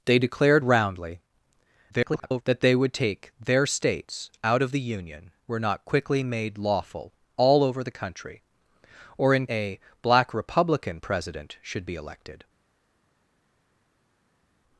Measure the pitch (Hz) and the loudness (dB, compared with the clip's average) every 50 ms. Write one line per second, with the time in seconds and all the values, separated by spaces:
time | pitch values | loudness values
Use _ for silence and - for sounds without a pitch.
0 | _ - 123 123 127 123 - - 147 143 147 151 131 123 123 117 107 98 92 87 | _ 4 4 4 2 0 0 2 4 4 4 4 4 4 4 4 2 0 -4 -8
1 | 87 82 85 87 _ _ _ _ _ _ _ _ _ _ _ _ _ _ - 123 | -10 -12 -12 -14 _ _ _ _ _ _ _ _ _ _ _ _ _ _ -2 -2
2 | 123 - 151 - - - 131 123 _ - 127 - - 127 127 123 135 131 - - | 0 0 -2 -6 -4 -6 -6 -4 _ -2 0 4 4 4 4 4 2 -2 -2 -2
3 | 139 107 95 _ - - _ _ 107 113 123 131 143 - - - - 135 95 73 | -2 -2 -4 _ -14 -20 _ _ -2 0 2 2 2 0 -2 0 0 0 -2 -2
4 | - - - - - - _ _ - 110 117 131 135 127 135 143 127 120 110 98 | -8 -12 -14 -14 -14 -16 _ _ 0 0 2 2 0 0 -2 -4 -4 -4 -6 -8
5 | 87 80 76 76 90 90 _ _ _ - 117 113 113 107 98 - _ - - 143 | -8 -12 -16 -16 -18 -20 _ _ _ -6 -6 -2 -2 -2 -4 -4 _ 0 0 0
6 | - - 139 139 131 123 120 113 110 110 104 104 101 104 101 92 - - - 82 | 0 0 -2 -2 -2 -2 -4 -4 -4 -6 -6 -4 -2 0 0 0 -2 -6 -12 -12
7 | - - _ _ _ _ _ - 127 131 143 147 143 131 123 131 127 127 - - | -12 -14 _ _ _ _ _ 2 6 6 6 6 4 2 0 -4 -8 -8 -8 -8
8 | 110 95 87 - - - - - _ _ _ _ _ _ _ _ _ _ - - | -10 -10 -10 -12 -16 -16 -18 -18 _ _ _ _ _ _ _ _ _ _ -20 -20
9 | - - - - 143 135 135 131 131 123 120 110 104 101 95 - _ - _ _ | -20 -20 -4 0 4 4 4 4 2 -2 -2 -4 -4 -4 -8 -12 _ -20 _ _
10 | - 117 120 123 123 - - 110 - - - 170 180 165 156 135 - - 85 82 | 2 6 6 6 6 2 -4 -6 -6 0 2 2 2 4 0 0 -2 -6 -8 -8
11 | - - 101 87 82 - 78 78 76 - - _ - - - 110 90 95 90 78 | -4 -4 -2 -2 -2 -6 -10 -12 -12 -14 -18 _ -14 -8 -8 -8 -6 -6 -10 -8
12 | 73 76 80 _ _ - 76 - - _ _ _ _ _ _ _ _ _ _ _ | -10 -12 -14 _ _ -20 -20 -20 -20 _ _ _ _ _ _ _ _ _ _ _
13 | _ _ _ _ _ _ _ _ _ _ _ _ _ _ _ _ _ _ _ _ | _ _ _ _ _ _ _ _ _ _ _ _ _ _ _ _ _ _ _ _
14 | _ _ _ _ _ _ _ _ _ _ _ _ _ _ _ | _ _ _ _ _ _ _ _ _ _ _ _ _ _ _